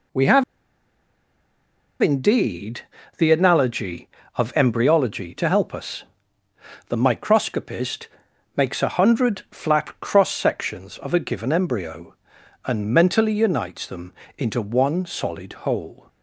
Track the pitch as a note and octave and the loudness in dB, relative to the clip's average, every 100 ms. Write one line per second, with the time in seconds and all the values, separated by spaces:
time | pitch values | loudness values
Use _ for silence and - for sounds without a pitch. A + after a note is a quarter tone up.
0 | _ C3 C3+ C4+ B3+ _ _ _ _ _ | _ 0 4 4 2 _ _ _ _ _
1 | _ _ _ _ _ _ _ _ _ _ | _ _ _ _ _ _ _ _ _ _
2 | F3 C#3 C#3 A#3+ C3 F2 G2+ B2 - - | 0 2 2 2 0 -4 -10 -12 -16 -20
3 | - - D#3 D#3 F#3 E3+ B2+ - G2 E2+ | -20 0 4 6 6 4 2 -2 -8 -8
4 | - _ - - A#2+ D3+ B2+ A#2 B2+ E3 | -14 _ -10 -4 0 2 2 2 2 2
5 | B2 - F2 - D#3+ G3 - D#2+ - - | 0 -4 -10 -4 0 0 0 -8 -10 -14
6 | - _ _ _ _ _ - - _ A2+ | -16 _ _ _ _ _ -20 -20 _ 0
7 | B2+ A2+ - A3+ - C#3+ - G#2 B2+ - | 2 0 2 2 2 -8 -8 -8 -6 -8
8 | - _ _ _ _ - C3 - B2 - | -16 _ _ _ _ -2 -2 -2 -2 2
9 | G3+ A#3 B3 G3+ - - - D3+ - - | 2 4 0 -2 -12 -8 0 0 0 -16
10 | - G3+ F#3 - D#3 - - F#2 F#2+ - | 2 2 2 0 -2 -2 -10 -10 -14 -12
11 | C3+ E3+ - G2+ A#2 D#3+ F3+ A2+ E2 D#2+ | -4 -4 -2 -4 0 0 0 -2 -4 -10
12 | E2+ _ _ _ - _ - A2 G#2 C3+ | -16 _ _ _ -20 _ -4 -4 2 4
13 | F3+ A3+ A3 G#3 A3 C#3 F2+ - - F2+ | 4 2 0 0 0 0 -4 -10 -12 -12
14 | F#2 - - - A#2+ A#2+ G#2 A#2+ C#3 E3+ | -12 -18 -20 -6 -4 -2 -2 0 2 0
15 | F3+ - F#2 E2+ F#2+ - C#3+ A2+ D#2+ - | -4 -6 -6 -6 -12 -8 -4 -4 -6 -16
16 | _ _ | _ _